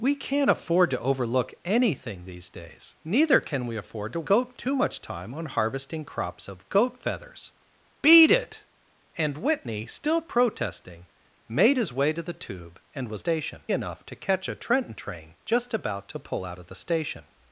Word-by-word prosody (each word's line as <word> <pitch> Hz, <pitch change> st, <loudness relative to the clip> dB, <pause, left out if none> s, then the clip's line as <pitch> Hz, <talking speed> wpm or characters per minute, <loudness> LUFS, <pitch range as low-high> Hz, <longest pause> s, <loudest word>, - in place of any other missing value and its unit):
We 275 Hz, +5 st, +2 dB
can't 280 Hz, 0 st, 0 dB
afford 175 Hz, +1 st, +3 dB
to 130 Hz, -, 0 dB
overlook 125 Hz, -1 st, 0 dB
anything 175 Hz, -, 0 dB
these 90 Hz, -1 st, -9 dB
days -, -, -14 dB
neither 270 Hz, -, +5 dB
can 130 Hz, -5 st, -4 dB
we 115 Hz, -1 st, -5 dB
afford 105 Hz, +1 st, -7 dB
to 165 Hz, -2 st, -5 dB
goat 245 Hz, +7 st, +2 dB
too 265 Hz, +3 st, -2 dB
much 270 Hz, -, 0 dB
time 120 Hz, -, -8 dB
on 165 Hz, +2 st, -6 dB
harvesting 135 Hz, +4 st, -2 dB
crops 90 Hz, -7 st, -6 dB
of 95 Hz, -2 st, -13 dB
goat 245 Hz, +5 st, +2 dB
feathers. -, -, -7 dB, 0.5 s
Beat 320 Hz, +3 st, +11 dB
it!" -, -, +1 dB, 0.5 s
And 150 Hz, -3 st, 0 dB
Whitney, 120 Hz, -, -2 dB
still 310 Hz, -, 0 dB
protesting, 225 Hz, -, -2 dB, 0.4 s
made 230 Hz, -, +4 dB
his 205 Hz, -, 0 dB
way 140 Hz, +4 st, +2 dB
to 165 Hz, +2 st, -4 dB
the 170 Hz, +1 st, -9 dB
tube 85 Hz, -3 st, -10 dB
and 130 Hz, -3 st, -5 dB
was 110 Hz, -1 st, -7 dB
station 165 Hz, -, -2 dB
enough -, -, -3 dB
to -, -, -12 dB
catch 190 Hz, -1 st, 0 dB
a -, -, -4 dB
Trenton 240 Hz, -, -1 dB
train 80 Hz, -6 st, -10 dB
just 245 Hz, +2 st, 0 dB
about 100 Hz, -, -4 dB
to -, -, -9 dB
pull 95 Hz, -, -4 dB
out 90 Hz, -1 st, -8 dB
of 90 Hz, -, -15 dB
the 95 Hz, +2 st, -8 dB
station. 165 Hz, -3 st, -3 dB
155 Hz, 180 wpm, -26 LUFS, -, 0.5 s, Beat